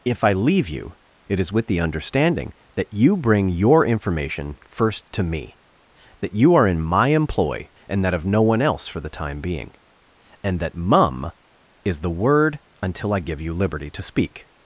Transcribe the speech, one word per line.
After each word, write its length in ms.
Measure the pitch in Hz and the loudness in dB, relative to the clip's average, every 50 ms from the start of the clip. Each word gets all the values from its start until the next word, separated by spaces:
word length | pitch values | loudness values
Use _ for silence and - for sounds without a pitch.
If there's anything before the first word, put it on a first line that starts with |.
| _ | _
"If 200 | 127 120 - - | -2 -2 2 2
I 100 | 104 98 | 2 4
leave 340 | 92 104 143 190 190 131 | 4 2 2 2 2 0
you, 280 | 85 78 60 50 - - _ _ _ _ _ _ | -2 -6 -10 -10 -12 -16 _ _ _ _ _ _
it 120 | - 101 90 | -4 -2 -2
is 140 | 90 - 98 | 0 0 0
with 140 | 110 117 | -2 0
the 120 | - 101 87 | 0 0 0
understanding 720 | 85 82 73 78 - - - 131 147 170 160 92 - - - _ _ _ _ | 0 0 -2 -6 -8 -2 0 2 2 2 0 -2 -6 -10 -14 _ _ _ _
that 160 | - 95 _ | -6 -6 _
you 240 | - 101 117 170 208 | 0 4 4 4 4
bring 340 | 185 135 113 107 101 98 95 | 4 2 2 4 4 4 0
your 360 | 87 85 98 117 151 160 - | 0 2 4 6 6 4 4
information 680 | 101 117 107 - 101 85 78 71 67 - - 71 73 71 _ _ | 2 0 -2 0 -2 -2 -2 -4 -6 -6 -8 -8 -8 -10 _ _
first 440 | _ - - 117 110 104 - - _ - | _ -4 0 0 0 0 -4 -10 _ -4
to 100 | - 92 | -4 -2
me; 360 | 82 82 76 62 - _ _ _ _ _ _ _ _ _ _ - - - _ | -2 -4 -6 -8 -12 _ _ _ _ _ _ _ _ _ _ -20 -20 -12 _
that 120 | - 80 92 | -10 -6 0
you 220 | 104 123 170 175 | 4 4 6 6
are 120 | 156 117 | 6 6
in 140 | 98 87 82 | 4 4 0
my 280 | 80 80 87 98 117 135 | 0 2 2 2 2 4
employ, 600 | 151 156 156 - - - 87 71 62 57 - - _ _ _ | 2 2 0 0 0 0 0 0 -2 -6 -10 -16 _ _ _
and 160 | - - 98 95 | -4 -2 0 0
that 100 | 92 90 | 0 0
of 120 | 82 80 | -2 -2
no 160 | 95 101 110 | 0 2 4
one 200 | 110 110 113 113 | 4 4 4 2
else 260 | 135 151 82 - - | 2 0 -2 -2 -8
for 120 | - - 80 | -10 -10 -10
the 100 | 73 78 | -10 -10
time 320 | - - 80 73 71 73 | -10 -8 -8 -8 -8 -6
being; 340 | 71 90 87 73 53 - - _ _ _ _ _ _ _ _ _ _ _ - _ - | -6 -6 -6 -6 -8 -12 -16 _ _ _ _ _ _ _ _ _ _ _ -20 _ -4
and 160 | 101 92 85 | -4 -2 -2
that 160 | 85 78 - | -4 -6 -6
mum 560 | 82 85 92 135 190 160 80 64 64 67 82 - _ _ _ _ _ _ _ _ _ _ | -4 0 2 4 4 2 2 -2 -6 -8 -10 -12 _ _ _ _ _ _ _ _ _ _
is 160 | 101 87 78 | -4 -4 -2
the 80 | 82 90 | -4 -4
word 480 | 85 85 104 131 147 151 151 156 151 147 _ _ _ _ | -4 -2 0 2 2 2 2 0 -2 -6 _ _ _ _
until 320 | - 92 87 - - 104 104 | -6 -6 -6 -4 -4 -2 -2
I 60 | 98 | -2
give 220 | 78 82 80 73 | -2 -6 -8 -6
you 120 | 80 82 82 | -6 -6 -2
liberty 360 | 87 98 87 - 73 73 - | -2 -2 -2 -2 -6 -10 -10
to 100 | - - | -10 -10
speak." 460 | 95 - _ - 90 - _ - - _ _ _ _ | -10 -4 _ -2 -2 -2 _ -20 -20 _ _ _ _